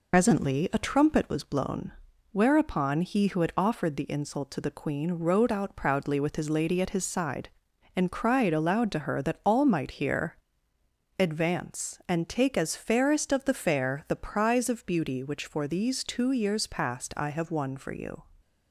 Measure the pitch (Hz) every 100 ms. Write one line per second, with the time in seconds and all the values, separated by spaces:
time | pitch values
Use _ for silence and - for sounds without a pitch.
0 | _ 180 185 160 139 135 175 220 - 277
1 | 311 277 - - - 139 - - - -
2 | - _ _ 196 233 302 302 170 139 147
3 | 175 202 202 185 165 - 185 233 170 143
4 | 139 143 143 143 139 - 143 - 165 143
5 | 160 170 170 190 240 208 196 - 156 139
6 | 139 143 147 - 151 156 165 180 185 190
7 | - - 160 - - _ _ _ _ -
8 | 185 - 226 262 202 156 160 208 226 -
9 | 139 135 139 - 196 233 294 175 131 -
10 | 139 135 160 - _ _ _ _ _ _
11 | _ - 185 156 165 175 - - - -
12 | - 170 165 - 269 196 160 - - 233
13 | 269 302 - 277 269 262 - 143 127 139
14 | - 165 - 208 220 247 240 233 - 170
15 | 151 131 135 143 - 156 143 170 233 254
16 | - - 247 269 202 214 - - 143 123
17 | - - 147 147 165 156 135 135 - -
18 | 50 - - - _ _ _